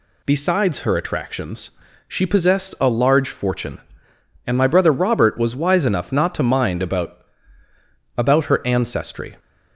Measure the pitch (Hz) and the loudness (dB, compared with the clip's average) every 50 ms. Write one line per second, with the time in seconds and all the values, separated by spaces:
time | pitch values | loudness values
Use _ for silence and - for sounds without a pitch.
0 | _ _ _ _ _ - 143 139 - - 175 196 208 185 151 - - 113 95 85 | _ _ _ _ _ 0 0 2 2 0 0 2 0 0 -2 -2 -2 -2 -2 -2
1 | - - - 85 76 - - - 78 78 - - - - _ _ - _ _ _ | -2 -4 -6 -6 -6 -8 -10 -10 -8 -8 -6 -6 -8 -8 _ _ -20 _ _ _
2 | _ _ - - 185 180 - 196 165 180 190 196 - - - - 131 131 117 113 | _ _ -4 -4 0 0 2 2 2 2 2 2 0 -4 -2 0 0 0 2 2
3 | 123 131 135 139 135 - - - - 95 90 - - 78 69 - _ _ - - | 2 4 4 2 2 -2 -8 -4 -4 -4 -4 -4 -8 -10 -10 -12 _ _ -20 -20
4 | _ _ _ _ _ _ _ - _ - 123 127 131 131 151 185 175 170 139 131 | _ _ _ _ _ _ _ -14 _ -4 0 0 2 4 4 4 4 4 2 2
5 | 180 214 233 170 120 110 - 110 117 117 117 131 160 180 190 185 147 123 101 90 | 0 0 2 4 2 2 4 0 -2 -2 -2 -2 0 2 2 2 2 2 0 -2
6 | 87 - 135 143 156 180 - - 139 120 127 135 123 101 90 87 92 87 98 90 | -4 -2 -2 0 0 0 0 -2 0 0 2 2 0 0 0 -2 -2 -2 -2 -2
7 | 87 - - _ _ _ _ _ _ - - - _ _ _ _ _ _ _ _ | -2 -4 -8 _ _ _ _ _ _ -20 -20 -20 _ _ _ _ _ _ _ _
8 | _ _ _ - 120 139 143 160 151 - 143 - - 123 123 123 120 - - - | _ _ _ -2 2 2 2 2 4 0 0 0 0 0 0 0 0 0 -2 -4
9 | - - - - - - - _ _ _ _ _ _ _ _ | -6 -6 -8 -8 -12 -12 -14 _ _ _ _ _ _ _ _